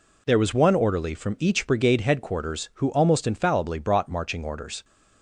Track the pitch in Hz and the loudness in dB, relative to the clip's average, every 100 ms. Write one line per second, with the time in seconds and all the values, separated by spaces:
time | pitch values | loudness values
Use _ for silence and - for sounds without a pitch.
0 | _ _ - 113 107 120 170 190 113 92 | _ _ 2 2 4 4 4 4 2 0
1 | 80 80 101 90 170 - - 123 120 123 | -4 -6 -6 -2 -2 -2 -2 2 2 2
2 | 104 143 - 90 78 80 - - 135 139 | 2 -2 -2 -6 -4 -8 -10 -4 -2 2
3 | 170 160 123 104 180 123 82 82 78 101 | 4 2 0 -2 0 0 -2 -4 0 0
4 | - 87 82 85 76 76 - - _ _ | 0 -6 -6 -6 -8 -8 -10 -14 _ _
5 | _ _ | _ _